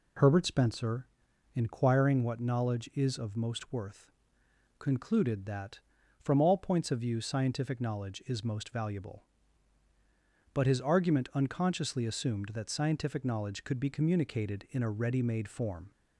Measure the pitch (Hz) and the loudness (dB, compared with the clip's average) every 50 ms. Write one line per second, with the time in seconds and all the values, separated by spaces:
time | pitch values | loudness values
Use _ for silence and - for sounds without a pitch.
0 | _ _ _ - 139 139 151 185 - - - - 127 113 - - 123 113 113 123 | _ _ _ 6 6 8 8 6 2 2 2 2 2 2 2 -2 -4 -4 -4 -4
1 | - _ _ _ _ _ _ _ _ _ _ 127 117 107 - - 147 131 131 135 | -8 _ _ _ _ _ _ _ _ _ _ -2 -2 -2 0 2 4 4 6 6
2 | 135 139 139 131 120 117 117 113 120 120 123 120 123 123 120 120 117 - _ 143 | 6 4 4 4 2 0 -2 -2 -2 -2 0 0 0 0 0 -2 -4 -6 _ 0
3 | 139 135 123 - 120 107 101 117 113 117 117 - - - - 120 101 98 104 - | 0 0 0 -4 -8 -6 -4 -2 -2 -2 -4 -6 -10 -8 -8 -8 -8 -8 -12 -18
4 | - _ _ _ _ _ _ _ _ _ _ _ _ _ _ _ - 143 135 120 | -20 _ _ _ _ _ _ _ _ _ _ _ _ _ _ _ -2 -2 -2 -2
5 | - - 220 226 175 120 110 101 95 107 104 101 98 101 - - _ _ _ _ | 0 0 2 2 2 2 0 -2 -4 -6 -8 -8 -8 -10 -14 -20 _ _ _ _
6 | _ _ _ _ _ - 143 139 151 170 196 190 - - 185 170 - - 143 117 | _ _ _ _ _ 2 4 6 6 6 4 2 2 0 0 0 0 0 -2 -2
7 | 120 120 117 113 107 - - 135 131 131 123 - 131 120 135 120 123 113 107 101 | 0 -2 -2 -2 -4 -2 -2 0 0 0 0 -2 -4 -4 -4 -4 -4 -4 -4 -4
8 | 98 98 95 - - - 127 110 104 117 107 104 - - - 120 110 107 101 98 | -6 -8 -10 -10 -8 -6 -6 -4 -2 -4 -4 -4 -6 -6 -6 -6 -4 -4 -6 -8
9 | 92 - - 101 _ _ _ _ _ _ _ _ _ _ _ _ _ _ _ _ | -10 -12 -16 -16 _ _ _ _ _ _ _ _ _ _ _ _ _ _ _ _
10 | _ _ _ _ _ _ _ _ _ _ _ 143 135 135 135 127 127 139 165 190 | _ _ _ _ _ _ _ _ _ _ _ 2 4 4 4 2 4 4 4 4
11 | 175 175 156 135 127 - - 139 135 127 - - 180 185 175 - 156 - - 131 | 4 4 2 2 2 0 0 0 0 0 0 0 0 0 0 -2 -6 -4 -2 -2
12 | 117 113 - - - 135 110 101 101 101 107 113 104 - - - 147 156 160 - | -4 -2 -4 -2 -2 -2 -2 -2 -6 -6 -6 -8 -8 -6 -4 -2 0 0 0 0
13 | - 143 - 139 127 127 117 107 104 104 101 - _ - 143 123 135 139 - - | -2 -4 -4 -2 -2 -2 -2 -2 -2 -4 -6 -8 _ -4 -4 -2 -2 -4 0 0
14 | 151 160 185 175 139 - - 113 107 101 104 98 - _ - 131 120 110 104 107 | 2 2 4 2 0 0 -2 -4 -2 -2 -4 -8 -8 _ -4 -2 -2 -2 -2 -2
15 | 117 117 123 131 120 120 113 113 107 - - - 120 107 90 82 82 104 _ _ | -2 0 0 0 0 0 0 -2 -4 -6 -6 -4 -4 -4 -4 -8 -12 -16 _ _
16 | _ _ _ | _ _ _